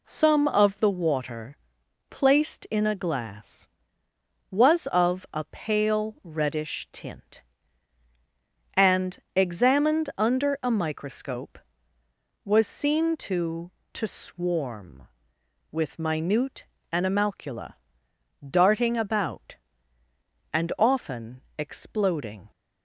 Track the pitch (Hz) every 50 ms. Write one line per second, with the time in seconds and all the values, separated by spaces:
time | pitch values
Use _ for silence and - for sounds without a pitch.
0 | _ - - - - 311 302 294 196 - - 208 208 202 196 - 226 208 190 180
1 | 175 160 147 131 120 - 120 113 110 127 147 _ _ _ _ _ _ _ _ _
2 | _ _ - - - 262 277 294 302 - - - - - 233 208 214 214 214 180
3 | - 170 151 127 117 107 101 104 - - - - - _ _ _ _ _ _ _
4 | _ _ _ _ _ _ _ _ _ _ - 190 240 285 339 339 - - - 180
5 | 180 180 180 185 - - - 156 156 _ - - - - 214 208 214 214 214 214
6 | 214 220 220 _ _ 170 151 156 151 147 143 156 156 - - - - _ - -
7 | - 131 85 67 _ _ - - _ _ _ _ _ _ _ _ _ _ _ _
8 | _ _ _ _ _ _ _ _ _ _ _ _ _ _ _ 196 196 190 185 185
9 | 185 185 - - _ _ _ 185 190 180 175 170 233 254 269 294 294 302 311 320
10 | 311 - - - 214 233 254 262 285 285 285 - - 247 233 208 175 156 147 -
11 | - 135 - - - 147 127 120 139 - _ - _ _ _ _ _ _ _ _
12 | _ _ _ _ _ _ _ _ _ 196 208 220 220 - - - - 285 302 311
13 | 330 330 330 - - - 190 175 170 165 165 170 170 175 _ _ _ _ _ -
14 | 226 208 - - - - _ - 175 175 175 165 147 127 117 104 92 85 65 67
15 | 64 - _ _ _ _ _ _ _ _ _ _ _ _ - 160 156 - - -
16 | 160 160 156 160 160 175 202 233 262 269 _ - - _ _ _ _ _ - 175
17 | 185 190 196 202 208 208 - - - 147 120 110 82 - - _ _ _ _ _
18 | _ _ _ _ _ _ _ _ 147 139 131 180 180 202 214 208 240 233 240 233
19 | 214 196 220 214 180 131 101 - _ - - _ _ _ _ _ _ _ _ _
20 | _ _ _ _ _ _ _ _ _ _ - 160 165 165 - - 214 254 269 247
21 | - - 131 117 113 113 127 131 _ _ _ - 151 _ - - - - _ 220
22 | 202 190 170 151 135 107 110 101 95 104 _ _ _ _ _ _